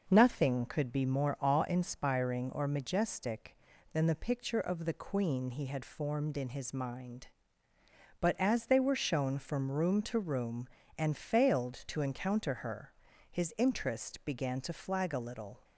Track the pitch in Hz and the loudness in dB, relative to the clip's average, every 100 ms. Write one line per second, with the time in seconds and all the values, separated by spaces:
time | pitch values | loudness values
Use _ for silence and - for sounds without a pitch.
0 | - 190 247 - 139 123 123 - 131 131 | 6 8 8 6 2 2 0 -2 0 0
1 | 131 135 147 - 139 143 - 175 175 - | 2 2 0 2 2 2 2 0 0 -2
2 | 143 131 127 123 127 139 143 143 127 185 | 0 2 0 0 -4 -2 -2 -2 -2 -2
3 | 220 - 123 110 - _ - - - 160 | -2 -4 -6 -8 -12 _ -20 -20 -6 0
4 | 160 160 - 240 - 233 - 170 165 - | 2 2 -2 -4 0 -2 -2 -2 -4 -4
5 | - 202 190 131 127 123 131 135 - - | -4 0 0 0 -2 -4 -4 -4 -8 -6
6 | 147 147 151 143 127 135 127 135 127 123 | -2 0 -2 -2 -4 -6 -6 -4 -4 -6
7 | 123 123 - _ _ _ _ _ _ - | -10 -12 -16 _ _ _ _ _ _ -20
8 | - - 175 - 190 233 - 262 262 269 | -20 0 0 2 2 2 4 4 4 0
9 | - 156 135 139 - 139 135 143 170 208 | 2 2 2 -2 -2 -2 0 2 2 2
10 | 214 226 180 131 117 117 127 - - - | 2 -2 0 0 0 -4 -8 -14 -18 -2
11 | 156 151 - 226 269 143 123 131 - 156 | -2 -2 2 4 6 4 0 -8 -6 -2
12 | 139 - 190 214 - 127 120 107 - _ | -2 -2 0 0 0 -4 -4 -8 -10 _
13 | - - - - 170 - 262 220 135 113 | -20 -20 -8 -4 -2 2 0 2 -2 -4
14 | - - - 127 127 131 - - - 190 | -8 -8 -6 -2 -2 -2 -4 -8 -4 -2
15 | 185 139 120 120 101 107 _ | 0 -2 -4 -8 -10 -12 _